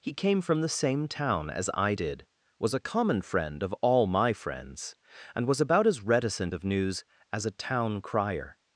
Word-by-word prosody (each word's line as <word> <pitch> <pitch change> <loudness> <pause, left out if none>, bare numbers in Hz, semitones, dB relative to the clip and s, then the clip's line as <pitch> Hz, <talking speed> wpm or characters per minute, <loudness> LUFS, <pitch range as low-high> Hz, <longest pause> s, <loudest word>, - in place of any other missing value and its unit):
He - - -7
came 195 +3 +2
from 165 -3 +1
the 160 -2 0
same 145 +1 +1
town 90 - -1
as - - -3
I 100 +1 +2
did, 105 - -4 0.3
was - - 0
a 135 - +1
common 215 - +1
friend 75 -5 -3
of 95 - -3
all 125 -2 +5
my 95 +6 +3
friends, 65 -8 -9 0.4
and 120 +1 -1
was 140 0 +3
about 170 +8 +5
as 195 - +3
reticent 105 -5 +1
of 90 +1 -7
news 95 -1 -1 0.3
as 105 +2 -3
a 105 -3 -4
town 115 -5 -2
crier. 105 -1 -3
115 Hz, 190 wpm, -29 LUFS, 95-145 Hz, 0.4 s, all